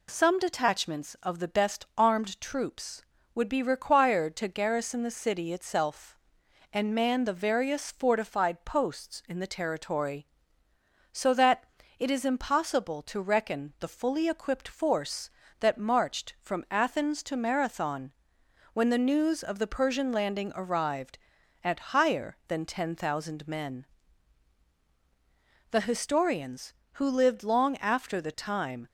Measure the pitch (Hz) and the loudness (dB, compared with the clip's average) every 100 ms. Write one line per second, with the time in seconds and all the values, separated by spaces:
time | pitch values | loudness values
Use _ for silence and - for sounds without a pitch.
0 | - - 330 370 359 - 240 185 - 151 | -12 2 4 4 0 2 2 2 -4 -6
1 | 147 - - 170 175 208 202 - - - | -8 -8 -6 -4 0 2 2 0 -8 2
2 | 226 220 202 - - 269 190 - - - | 4 4 -2 -8 -6 -4 -4 -6 -14 -14
3 | _ _ _ - 220 262 247 262 - 277 | _ _ _ -2 0 0 0 -2 6 6
4 | 262 196 156 - 202 208 208 233 226 247 | 8 4 0 -4 -6 -2 0 0 -2 -4
5 | 233 226 226 185 170 175 - 185 151 - | -4 -2 -2 -2 -4 -6 -2 0 0 -2
6 | - _ _ _ _ _ _ 208 214 220 | -20 _ _ _ _ _ _ -2 0 2
7 | 240 254 233 180 208 226 262 285 - - | 2 2 0 0 0 2 0 -2 -6 0
8 | 254 226 214 208 180 170 - 302 208 - | 2 2 0 0 0 0 -2 0 0 -4
9 | - - - 180 190 - 165 160 - 156 | -14 -18 -8 -6 -6 -4 -4 -4 -2 -2
10 | 143 143 - _ _ _ _ _ _ _ | -2 -6 -12 _ _ _ _ _ _ _
11 | _ - 262 254 254 240 _ _ - _ | _ 0 2 6 4 4 _ _ -20 _
12 | 254 269 262 254 - 285 - - 190 151 | -2 0 0 -2 2 0 2 -2 -2 -8
13 | - 208 190 214 214 147 147 _ 165 - | -6 -6 2 0 0 -8 -8 _ -12 -4
14 | 247 285 330 320 - 262 - - 320 170 | -2 0 -2 -2 -4 -4 -6 -4 0 2
15 | 143 - - _ - _ 220 - 214 247 | 0 -10 -12 _ -20 _ 0 2 0 2
16 | 160 - - - - 180 - 196 247 311 | 2 -4 -12 -20 -6 -6 -2 0 0 0
17 | 294 294 - 262 226 277 269 - 156 139 | -2 -4 -6 -4 0 0 -2 -2 -4 -4
18 | 135 _ _ _ _ _ _ 220 233 240 | -10 _ _ _ _ _ _ 0 2 4
19 | 254 294 311 320 - 196 214 - 269 254 | 4 2 2 0 -4 -4 -4 0 0 0
20 | 269 226 202 202 202 - 185 175 156 139 | 0 0 0 -2 -4 -6 -2 0 0 -4
21 | 131 - _ _ _ _ 180 170 - 269 | -8 -16 _ _ _ _ -4 -4 0 2
22 | 320 160 - - - 160 160 - 165 165 | 2 0 -4 -14 -6 -4 -4 -4 -4 -2
23 | 160 151 156 151 147 156 147 127 139 _ | -2 -2 -4 -10 -8 -6 -6 -10 -14 _
24 | _ _ _ _ _ _ _ _ _ _ | _ _ _ _ _ _ _ _ _ _
25 | _ _ _ _ _ _ _ 226 196 226 | _ _ _ _ _ _ _ 0 0 -4
26 | - 294 359 196 131 127 - _ _ - | 0 2 2 0 -6 -12 -14 _ _ -2
27 | 277 254 254 214 202 233 269 262 208 247 | 0 6 4 4 0 2 2 0 0 -2
28 | - 190 156 - - 202 143 127 120 | -2 -4 -4 -8 -4 -4 -4 -6 -10